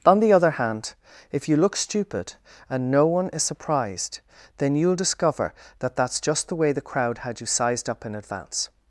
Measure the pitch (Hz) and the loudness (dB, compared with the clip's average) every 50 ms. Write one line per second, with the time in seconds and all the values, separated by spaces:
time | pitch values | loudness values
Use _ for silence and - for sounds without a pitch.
0 | _ 165 190 208 226 214 202 180 175 165 139 - 123 113 110 110 107 - - _ | _ 6 6 6 6 6 6 6 6 4 2 0 -2 -2 -2 -6 -8 -12 -16 _
1 | _ - - - - _ - 143 - - 151 147 170 202 - - - - - 208 | _ -20 -20 -20 -14 _ -6 -4 0 2 2 4 4 2 0 -4 -6 -4 -2 -4
2 | 196 _ - 98 87 - - _ _ _ - - - _ 135 127 127 127 135 143 | -4 _ -6 -8 -8 -8 -16 _ _ _ -20 -20 -10 _ -4 -4 0 2 4 4
3 | 151 165 170 180 185 185 - 160 - - 147 _ - - 151 139 120 101 92 87 | 4 4 2 0 -2 -2 -4 -4 -4 -4 -6 _ -4 -2 -2 -2 -2 -4 -6 -8
4 | - - - - _ _ _ - - - _ - 143 139 143 147 165 180 185 175 | -8 -10 -10 -16 _ _ _ -20 -20 -20 _ -2 -2 0 2 2 2 2 0 0
5 | 190 - - - 180 160 139 - 104 80 - - - - _ _ - 127 - - | -2 -4 -2 0 0 0 0 0 -4 -4 -6 -12 -20 -20 _ _ -6 -4 0 0
6 | 127 123 - - - 147 147 - - - 185 160 160 147 139 139 - - - 143 | -2 0 -2 -4 -2 -2 -2 -2 -2 -4 -2 0 0 0 0 -2 -6 -4 -4 -2
7 | 123 120 117 - - 123 113 - 120 - - - 123 120 123 120 - - 113 _ | -2 -2 -4 -6 -8 -10 -10 -8 -6 -4 -2 0 0 0 0 -2 -4 -6 -8 _
8 | - 117 104 107 101 - 104 95 78 _ - - - - _ _ _ _ | -8 -10 -10 -10 -10 -10 -10 -12 -10 _ -8 -8 -8 -8 _ _ _ _